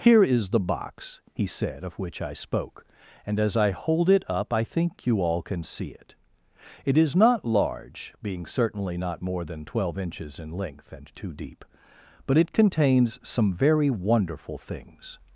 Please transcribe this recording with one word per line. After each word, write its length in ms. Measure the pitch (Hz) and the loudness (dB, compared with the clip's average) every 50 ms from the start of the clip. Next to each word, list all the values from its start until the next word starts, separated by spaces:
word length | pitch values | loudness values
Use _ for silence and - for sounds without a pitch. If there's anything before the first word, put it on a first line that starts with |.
"Here 220 | - 233 233 220 196 | 8 8 8 8 8
is 260 | 135 127 120 107 95 | 6 4 2 2 2
the 100 | 113 110 | 0 0
box," 600 | 92 87 85 - 85 85 - - - - - - _ _ | 2 0 -2 -4 -4 -12 -12 -14 -16 -16 -16 -18 _ _
he 140 | _ - 104 | _ -4 -4
said, 380 | 92 - - - 85 67 69 85 | -2 -2 -4 -4 -4 -4 -6 -10
"of 160 | 90 - - | -10 -6 -6
which 240 | 95 85 - - 90 | -8 -8 -6 -6 -8
I 100 | 80 76 | -8 -8
spoke, 540 | - - _ - 101 76 - _ - _ _ _ _ - - - - _ | -10 -8 _ -4 -4 -4 -4 _ -20 _ _ _ _ -20 -20 -20 -14 _
and 160 | 104 104 101 | -4 -2 0
as 160 | 107 104 92 | 0 0 2
I 140 | 113 107 104 | 2 2 0
hold 400 | 92 - - - 160 165 175 175 | 0 -2 -2 -2 0 2 4 4
it 160 | 196 190 - | 4 2 2
up 240 | - 92 92 107 _ | -2 -4 -4 -2 _
I 120 | - 113 113 | -2 -2 -2
think 420 | - - 165 170 170 - - - | -2 -2 -2 -2 -2 -4 -4 -2
you 160 | 123 117 101 | 0 0 2
all 220 | 90 85 82 85 - | 2 0 0 -2 -4
can 180 | - 98 87 | -6 -6 -6
see 280 | 80 - - - 95 73 | -6 -8 -8 -8 -8 -8
it. 260 | - - - - - _ _ _ _ _ _ _ _ _ - - - - - | -8 -14 -20 -20 -20 _ _ _ _ _ _ _ _ _ -20 -20 -20 -6 -2
It 120 | 143 131 | 2 4
is 180 | 156 160 147 131 | 4 2 4 4
not 300 | 180 208 240 247 214 - | 4 6 6 4 2 0
large, 720 | 120 113 104 87 71 64 58 57 65 78 - - - - _ | 0 2 2 2 2 -2 -8 -12 -16 -16 -16 -18 -18 -16 _
being 280 | - 104 95 87 85 | -6 -6 -6 -6 -8
certainly 500 | - - - 117 107 - 104 98 92 87 | -6 -2 0 0 0 0 -4 -4 -4 -2
not 240 | 87 90 90 85 - | -2 -2 -4 -4 -4
more 240 | 87 92 92 87 85 | -4 -4 -4 -4 -4
than 180 | 78 85 78 78 | -6 -8 -10 -10
twelve 360 | - - 113 98 87 82 98 | -4 -4 -2 -2 -2 -4 -4
inches 400 | 95 87 - - 82 73 - - | -6 -6 -6 -8 -12 -10 -10 -10
in 120 | 80 78 | -10 -8
length 400 | 82 92 98 78 - 92 _ - | -6 -6 -6 -6 -8 -14 _ -18
and 200 | - 73 73 - _ | -16 -16 -16 -18 _
two 200 | - - 90 73 | -10 -10 -10 -8
deep, 300 | 76 - - - _ - _ _ _ _ _ - - - - _ _ - | -8 -10 -12 -12 _ -20 _ _ _ _ _ -20 -20 -20 -20 _ _ -4
but 100 | - 135 | 2 2
it 160 | 156 170 - | 2 2 2
contains 680 | - - 220 196 - 160 151 135 131 127 123 113 - - | 2 2 2 4 4 2 2 4 6 4 4 2 0 -8
some 320 | - - - - 110 101 90 | -12 -4 0 0 2 2 2
very 380 | 90 135 147 156 156 147 143 | 2 2 2 2 2 2 0
wonderful 680 | 123 98 90 101 117 113 95 82 80 78 - - 78 | 0 0 0 2 2 2 2 -2 -6 -10 -10 -10 -10
things. 600 | 71 - - 90 71 65 - - _ - - - - - _ - | -10 -8 -10 -10 -10 -10 -16 -20 _ -18 -18 -18 -18 -20 _ -20